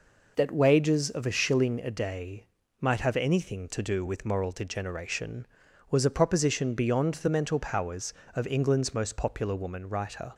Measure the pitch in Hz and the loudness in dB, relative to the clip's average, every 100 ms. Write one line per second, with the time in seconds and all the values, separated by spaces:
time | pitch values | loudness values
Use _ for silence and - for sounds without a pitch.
0 | _ _ _ - 113 127 139 151 151 151 | _ _ _ -2 0 6 8 8 6 2
1 | 143 147 123 - - 135 127 120 131 107 | 0 -4 -2 -2 2 4 4 0 -6 -4
2 | 98 92 90 104 _ _ _ _ 135 120 | -4 -4 -10 -12 _ _ _ _ 0 2
3 | 131 120 127 180 - 95 90 - 107 95 | 0 0 2 0 0 -8 -6 -6 -2 -2
4 | 90 95 110 98 92 90 98 - 95 85 | -2 -4 -2 0 -2 -4 -8 -6 -6 -8
5 | 85 - 107 117 120 _ _ _ _ 139 | -6 -6 -6 -10 -14 _ _ _ _ 2
6 | 135 139 165 175 147 - 131 117 120 120 | 2 2 2 4 2 0 -2 0 0 2
7 | 156 160 170 156 151 151 - 104 87 90 | 0 0 0 0 0 -2 -2 -4 -4 -6
8 | - - - - 120 135 135 135 127 113 | -10 -14 -8 -6 -2 0 4 2 2 -2
9 | 104 - 117 - 104 98 92 92 95 101 | -4 -2 -4 -2 -4 -2 -6 -8 -6 -6
10 | 101 - 127 | -6 -8 -12